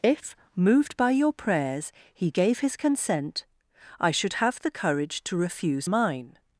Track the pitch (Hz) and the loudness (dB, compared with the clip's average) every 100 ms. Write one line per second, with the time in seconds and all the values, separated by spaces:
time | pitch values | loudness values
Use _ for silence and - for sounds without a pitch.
0 | 220 302 - - _ - 185 262 294 - | 2 0 -4 -18 _ 2 4 4 2 0
1 | 247 262 302 294 - 165 139 135 - _ | 2 4 2 0 -2 0 0 -4 -8 _
2 | - _ 175 180 190 240 277 - 294 277 | -20 _ -2 2 2 2 -2 0 0 0
3 | - 160 147 - _ _ _ _ - - | 0 -2 -2 -8 _ _ _ _ -20 -2
4 | 175 - 196 - 233 - 320 - 170 143 | 0 0 -2 0 -2 0 -8 -2 -2 0
5 | 151 - - 180 175 - 170 139 180 214 | -2 -8 -6 -2 -2 -2 -2 -2 -2 0
6 | 220 131 117 - _ | 0 -4 -12 -20 _